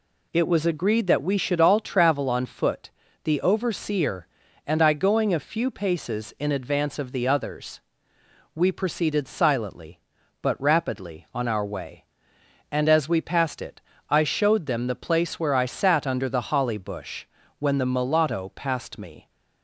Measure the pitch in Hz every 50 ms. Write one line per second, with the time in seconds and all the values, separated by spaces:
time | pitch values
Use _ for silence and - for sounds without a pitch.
0 | _ _ _ _ _ _ - 170 165 - 170 160 147 170 160 147 175 202 220 233
1 | 202 175 156 117 135 175 208 196 - - 185 160 165 175 202 220 - - - 196
2 | 170 165 151 139 139 131 123 123 127 - - - 156 131 95 - - - _ _
3 | _ _ _ _ _ 160 151 139 - 170 208 214 233 240 208 - - - 208 196
4 | 156 117 98 92 - _ _ _ _ _ _ _ _ - 156 156 160 156 156 143
5 | 185 196 214 226 220 208 180 151 - - - 214 240 254 - - 202 190 180 -
6 | - - 110 107 110 - - _ 147 147 147 135 127 123 147 143 147 143 - -
7 | 139 127 135 127 120 127 139 143 113 101 87 - - - - - _ _ _ _
8 | _ _ _ _ _ _ _ _ _ _ _ 160 175 190 180 - 190 180 - -
9 | 175 156 143 151 135 - - - 180 156 143 123 110 95 - 78 82 78 87 _
10 | _ _ _ _ _ _ _ _ - 139 113 - 135 143 156 165 - 131 110 101
11 | 95 87 80 78 - _ - 120 120 120 110 107 104 101 101 95 87 76 - -
12 | _ _ _ _ _ _ _ _ _ _ _ _ _ _ - 151 151 151 156 156
13 | 139 147 170 160 - - 170 170 165 156 - - 90 73 - - _ _ _ _
14 | _ _ 147 156 156 151 - - 208 208 220 214 156 135 120 117 120 123 123 _
15 | - - 170 165 170 165 - - 170 147 139 127 127 127 - - - 190 170 151
16 | - 139 127 127 131 127 117 123 113 - 156 143 135 123 110 104 92 104 92 78
17 | - - - - - _ _ _ _ _ _ _ 147 143 139 139 131 127 127 127
18 | 127 131 147 165 160 135 120 98 92 95 _ - - 139 131 123 - - - -
19 | 98 85 76 - - _ _ _ _ _ _ _